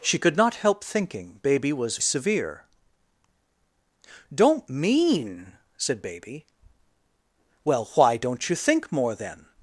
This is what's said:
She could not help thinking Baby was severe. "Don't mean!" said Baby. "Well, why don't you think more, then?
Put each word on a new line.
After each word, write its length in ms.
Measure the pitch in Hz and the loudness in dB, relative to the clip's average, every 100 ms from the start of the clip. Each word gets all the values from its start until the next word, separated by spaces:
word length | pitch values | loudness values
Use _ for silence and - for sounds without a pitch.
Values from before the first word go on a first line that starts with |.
She 160 | - 165 | -2 2
could 180 | 175 | 2
not 200 | 156 233 | 4 0
help 280 | - 208 202 | 2 0 0
thinking 560 | - 214 185 101 90 - | -4 -4 -4 -10 -14 -4
Baby 300 | 139 139 139 | 0 0 0
was 260 | 147 117 - | -2 -4 -4
severe. 640 | - 143 151 208 85 73 _ _ _ _ _ _ _ _ _ _ _ _ _ _ - - _ | -4 -2 -2 -2 -4 -10 _ _ _ _ _ _ _ _ _ _ _ _ _ _ -20 -20 _
"Don't 360 | 139 247 320 - | 2 4 4 -4
mean!" 840 | 131 175 277 339 196 107 90 92 - _ _ | -4 2 2 4 2 -2 -12 -18 -20 _ _
said 240 | - 113 | -4 -4
Baby. 460 | 95 87 - 143 _ _ - _ _ _ _ _ _ _ _ _ | -6 -12 -14 -16 _ _ -20 _ _ _ _ _ _ _ _ _
"Well, 260 | 151 127 110 | -2 -2 0
why 220 | - 127 117 | 6 6 6
don't 320 | 123 123 - | -4 -4 -4
you 80 | 170 | -2
think 360 | - 320 - | 2 0 0
more, 220 | 151 120 | -2 0
then? 320 | 107 98 80 - _ | -2 -10 -12 -20 _